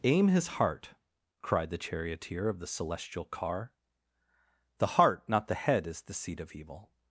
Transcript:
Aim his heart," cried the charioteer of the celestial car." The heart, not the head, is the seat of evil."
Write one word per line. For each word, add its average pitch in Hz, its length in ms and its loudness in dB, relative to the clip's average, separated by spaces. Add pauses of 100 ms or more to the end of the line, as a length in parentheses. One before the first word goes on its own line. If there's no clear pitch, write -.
Aim 170 240 6
his 185 200 6
heart," - 440 -2 (500)
cried 82 280 0
the 85 80 -4
charioteer 82 720 -4
of 92 100 -4
the 85 80 -10
celestial 82 580 -6
car." 92 480 -6 (1040)
The 101 100 2 (100)
heart, 135 300 4
not 110 200 0
the - 80 0
head, 107 320 0
is 82 160 -10
the - 100 -16
seat - 260 -8
of 80 140 -12
evil." 76 380 -16 (180)